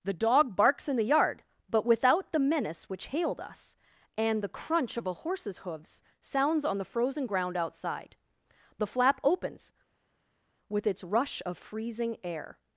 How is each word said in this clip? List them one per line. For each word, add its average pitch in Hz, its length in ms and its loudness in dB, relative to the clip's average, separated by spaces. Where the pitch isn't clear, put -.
The 196 100 -2
dog 226 420 2
barks 240 340 4
in 269 60 0
the 226 100 2
yard, 214 380 2
but 214 160 2
without 254 460 4
the 311 80 2
menace 269 500 0
which - 240 -8
hailed 285 260 -2
us, - 360 -8
and 220 240 2
the 202 80 -4
crunch - 480 -2
of 175 80 -6
a 185 80 -2
horse's 311 460 -4
hoofs 160 420 -6
sounds 285 440 2
on 196 140 0
the 196 60 -2
frozen 254 420 -2
ground 185 280 0
outside. 165 600 -4
The 208 80 0
flap 247 360 2
opens, - 500 0
with 208 160 -2
its 196 180 0
rush 214 440 -2
of 180 100 -6
freezing 226 640 -6
air. 170 380 -8